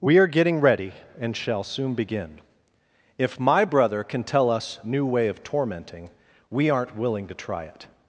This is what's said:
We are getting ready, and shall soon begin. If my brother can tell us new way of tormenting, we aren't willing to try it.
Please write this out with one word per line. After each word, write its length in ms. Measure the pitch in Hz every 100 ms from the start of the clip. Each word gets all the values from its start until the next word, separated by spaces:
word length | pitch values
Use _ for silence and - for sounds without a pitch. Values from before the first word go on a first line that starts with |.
We 140 | 127 175
are 80 |
getting 340 | 185 151 170 165
ready, 340 | 143 110 95 - - -
and 180 | 117 110
shall 260 | - 107
soon 300 | 98 - 135
begin. 480 | 120 104 107 80 76 _ _ _ _ _ _ _ -
If 200 | 127 -
my 260 | 127 170
brother 380 | 208 143 113 104
can 220 | 104 131
tell 240 | 110 143 123
us 320 | 113 - -
new 220 | 110 135
way 240 | 139 123 113
of 160 | 92
tormenting, 640 | - 147 123 87 80 85 85 _ _ _ _
we 200 | 120 151
aren't 260 | 135 120 107
willing 320 | 120 104 98
to 60 |
try 300 | 92 - 90
it. 220 | 80 - - _